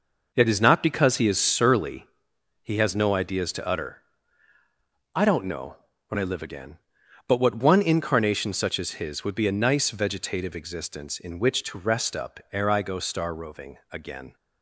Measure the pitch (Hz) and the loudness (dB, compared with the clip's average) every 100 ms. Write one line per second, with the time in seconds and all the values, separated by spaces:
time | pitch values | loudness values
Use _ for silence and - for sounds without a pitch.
0 | _ _ _ - 113 98 117 165 160 - | _ _ _ 2 2 6 6 6 2 2
1 | 135 - 110 95 - - 120 123 73 65 | 2 4 2 2 0 2 4 4 0 -8
2 | - _ _ _ _ _ - 104 107 104 | -16 _ _ _ _ _ -6 0 0 2
3 | 107 98 90 92 87 - - 90 67 - | 2 2 0 -2 -4 -4 -4 -4 -4 -12
4 | _ _ _ _ _ _ _ _ _ _ | _ _ _ _ _ _ _ _ _ _
5 | _ - 208 156 95 73 69 - _ _ | _ 0 2 2 0 -6 -8 -14 _ _
6 | _ 104 92 90 76 73 67 80 _ _ | _ -4 -2 -4 -6 -12 -14 -20 _ _
7 | _ - - 123 127 110 135 190 165 160 | _ -20 0 4 4 4 6 6 6 2
8 | - 123 107 104 107 95 95 - 87 - | 4 2 4 0 -2 -2 -2 -2 -6 -6
9 | 80 73 101 101 104 101 120 143 - 104 | -8 -6 -6 0 0 2 2 2 -2 -2
10 | 101 98 - 92 90 85 76 87 80 - | -4 -2 -6 -4 -4 -8 -8 -10 -8 -10
11 | 73 - 90 85 123 - - 95 95 113 | -10 -10 -10 -2 0 0 -8 -6 -2 0
12 | - 78 62 - _ 101 104 104 98 92 | -2 -6 -8 -12 _ -2 2 2 0 -6
13 | - - 85 80 80 76 69 73 _ 82 | -4 -4 -4 -6 -10 -12 -14 -16 _ -14
14 | 73 67 65 _ _ _ | -12 -14 -16 _ _ _